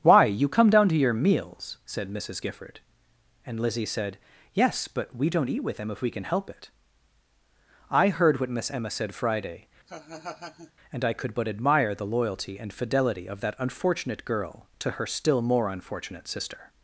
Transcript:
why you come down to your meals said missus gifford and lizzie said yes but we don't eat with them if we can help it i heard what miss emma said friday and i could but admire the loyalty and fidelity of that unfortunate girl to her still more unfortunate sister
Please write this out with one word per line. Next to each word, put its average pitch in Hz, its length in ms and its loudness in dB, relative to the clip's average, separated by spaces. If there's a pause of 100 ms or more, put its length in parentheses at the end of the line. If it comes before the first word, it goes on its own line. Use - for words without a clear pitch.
why 175 220 10
you 113 240 2
come 226 220 6
down 208 180 6
to 160 80 4
your 131 160 4
meals 131 720 0
said 98 240 -6
missus 101 320 -6
gifford - 400 -8 (680)
and 117 140 -6
lizzie 113 260 0
said 101 320 -4 (360)
yes - 340 2
but - 260 -6
we 131 160 0
don't 151 200 0
eat 240 140 -4
with 131 120 -4
them 107 160 -6
if - 100 -6
we 123 80 0
can 101 140 -6
help 190 260 -2
it - 200 -18 (1200)
i 151 180 4
heard 156 320 4
what 127 100 -2
miss 120 220 -4
emma 117 200 -4
said 104 220 -4
friday 104 540 -2 (1300)
and 135 100 -4
i 120 100 0
could 117 220 -6
but 113 140 -2
admire 113 460 2
the 101 120 -6
loyalty 104 520 -2
and 107 140 -10
fidelity 113 540 0
of 101 140 -10
that 107 180 -4
unfortunate 131 640 -2
girl 104 460 -4 (100)
to 123 120 -4
her - 160 -6
still 139 340 0
more 120 280 2
unfortunate 92 600 -10
sister - 420 -10 (120)